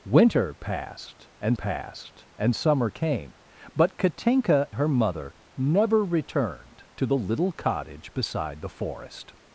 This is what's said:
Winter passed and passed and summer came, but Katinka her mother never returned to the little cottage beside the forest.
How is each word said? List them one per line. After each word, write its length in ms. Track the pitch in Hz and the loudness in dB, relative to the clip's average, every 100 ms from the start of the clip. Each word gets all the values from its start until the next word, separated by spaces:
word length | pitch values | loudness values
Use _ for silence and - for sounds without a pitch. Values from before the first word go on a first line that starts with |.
Winter 500 | 101 131 233 131 87 | 6 6 8 4 -2
passed 720 | - - 87 69 - - - - - | -4 -6 -6 -6 -14 -18 -20 -20 -4
and 200 | 104 | 0
passed 760 | 120 104 76 - - - - - - | 0 -2 -4 -6 -14 -18 -20 -20 -2
and 200 | 110 120 | 0 2
summer 340 | 160 143 117 | 2 2 0
came, 460 | - 160 120 69 - - - - - | -2 -2 -2 -6 -18 -20 -20 -10 0
but 220 | - - | 0 2
Katinka 720 | 185 - - 262 - 143 143 | -2 0 2 2 4 2 2
her 140 | 107 151 | -2 2
mother 460 | 131 107 78 71 - - - | 2 2 -2 -10 -14 -16 -4
never 480 | 135 175 214 220 | 0 2 4 2
returned 800 | 196 170 - 151 107 71 - - - - | 2 -2 0 -2 -2 -6 -18 -20 -20 -4
to 80 | 123 | 0
the 100 | 135 | 0
little 360 | 95 113 185 | 0 0 0
cottage 600 | - 135 87 71 76 - | -2 -4 -4 -6 -14 -10
beside 480 | - 113 98 78 73 | -6 -4 -4 -6 -8
the 80 | 95 | -12
forest. 680 | - 92 60 - - - - _ | -6 -6 -6 -12 -16 -20 -20 _